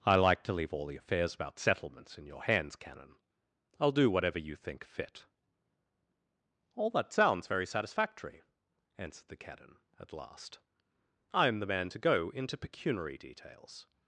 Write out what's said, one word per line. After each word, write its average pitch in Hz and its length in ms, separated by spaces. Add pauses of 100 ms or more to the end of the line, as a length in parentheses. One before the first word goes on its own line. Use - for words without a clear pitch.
"I 98 120
like 92 280
to - 100
leave 82 200
all 73 140
the 71 100
affairs 87 380
about - 240
settlements - 580
in 76 80
your 69 180
hands, 85 320
Canon. 69 420 (640)
I'll 147 120
do 139 180
whatever 90 300
you 78 160
think 69 280
fit." - 420 (1500)
"All - 140
that - 240
sounds 123 320
very 92 220
satisfactory," 107 760 (560)
answered 82 300
the - 80
Canon, - 400 (240)
at - 120
last. - 460 (760)
"I 170 140
am 110 120
the 101 80
man 92 240
to 113 100
go 107 300
into 131 280
pecuniary 85 600
details. - 720 (180)